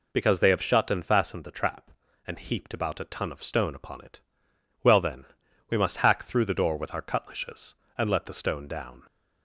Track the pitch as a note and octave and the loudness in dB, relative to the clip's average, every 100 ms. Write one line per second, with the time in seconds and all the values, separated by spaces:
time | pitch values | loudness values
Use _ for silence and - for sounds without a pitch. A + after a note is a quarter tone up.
0 | _ B2 A2+ G2 G2 F2+ - A#2+ - F#2+ | _ 0 2 4 6 4 4 2 2 -4
1 | - G#2 F#2 F2 D#2 - E2+ - _ _ | 2 2 2 -6 -12 -4 -4 -4 _ _
2 | _ _ - F2 - A2 - F2+ D#2+ - | _ _ -12 -12 -6 -6 -6 -6 -6 -6
3 | E2+ - F2+ C#2 - A#2+ F#2 C2+ - C#2 | -10 -6 -8 -8 -4 -2 -2 -4 -12 -14
4 | - - _ _ _ _ _ _ A#2+ G#2 | -16 -20 _ _ _ _ _ _ 6 6
5 | F2 C2+ - _ _ _ _ A2 F#2+ - | 4 -6 -18 _ _ _ _ 0 0 4
6 | A#2+ G2+ - B2 G2+ F2+ F2 D#2 D2+ D#2+ | 2 2 0 0 0 0 0 0 -4 -8
7 | - B2+ - - - - - - _ - | -4 -6 -6 -10 -10 -10 -12 -14 _ -6
8 | G#2+ F#2 - - F#2+ D2+ C#2+ D#2 B1+ B1 | -2 -2 -2 -4 -4 -4 -6 -10 -10 -16
9 | _ _ _ _ | _ _ _ _